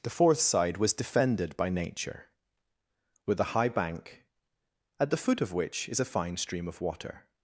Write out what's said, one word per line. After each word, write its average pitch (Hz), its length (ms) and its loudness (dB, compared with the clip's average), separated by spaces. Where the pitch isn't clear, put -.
The - 60 -4
fourth 165 300 4
side 87 380 2
was 104 160 2
defended 117 600 2
by 90 140 0
nature - 560 -6
with 98 120 2
a 95 160 0
high 120 140 4
bank, 85 560 -6
at 143 120 2
the 160 60 0
foot - 260 0
of 90 100 -2
which - 380 -4
is 135 100 -2
a 127 140 -2
fine 87 240 -2
stream 87 320 -6
of - 100 -14
water. - 500 -8